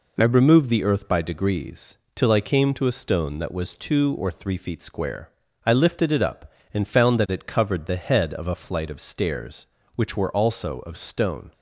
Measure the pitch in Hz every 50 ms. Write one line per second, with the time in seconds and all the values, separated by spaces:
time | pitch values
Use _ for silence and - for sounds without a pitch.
0 | _ _ _ - 110 120 120 127 127 147 160 165 143 120 117 110 76 104 101 98
1 | - _ 95 85 82 87 80 78 95 98 98 80 67 - - - - - - _
2 | _ _ _ - 131 113 110 107 - - 147 139 139 139 135 - 139 127 120 -
3 | - - 104 87 80 71 73 76 82 - 76 92 90 - - _ - - 151 143
4 | 143 143 139 - 92 92 - _ - 101 95 90 - 92 85 76 - - - -
5 | 80 69 53 - - _ _ _ _ _ _ _ _ 117 117 127 156 170 - -
6 | 170 147 156 135 104 - - - - - _ _ _ _ - 104 101 - - 127
7 | 120 123 123 113 107 92 95 90 - - - 117 110 98 98 82 76 - 90 90
8 | - - 135 110 85 78 - 78 82 87 87 - - - 90 82 80 76 73 69
9 | - - - - 101 85 73 62 57 57 - - - _ _ _ _ _ _ -
10 | 110 - - 107 98 90 - 101 110 113 110 - - 80 67 64 - 87 87 -
11 | - - - - 110 95 78 57 50 80 _ _